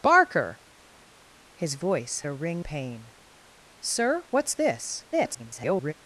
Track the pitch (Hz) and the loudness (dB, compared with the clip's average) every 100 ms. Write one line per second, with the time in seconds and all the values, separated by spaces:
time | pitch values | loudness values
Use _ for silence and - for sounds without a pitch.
0 | 285 359 349 160 95 - - - - - | 8 8 8 2 -2 -8 -18 -20 -20 -20
1 | - - - - - - 165 139 180 165 | -20 -20 -20 -20 -20 -8 -6 -4 -2 -2
2 | 120 - 147 139 165 170 175 147 131 117 | -2 -6 -6 -6 -4 -4 -6 -6 -8 -10
3 | 113 - - - - - - - - - | -16 -20 -20 -20 -20 -20 -20 -10 -4 0
4 | 240 330 - 262 285 - 302 117 - - | 0 0 0 -2 0 0 0 0 -6 -10
5 | - 320 - - 113 113 180 190 143 156 | -2 0 0 -4 -12 -6 -2 0 -2 -8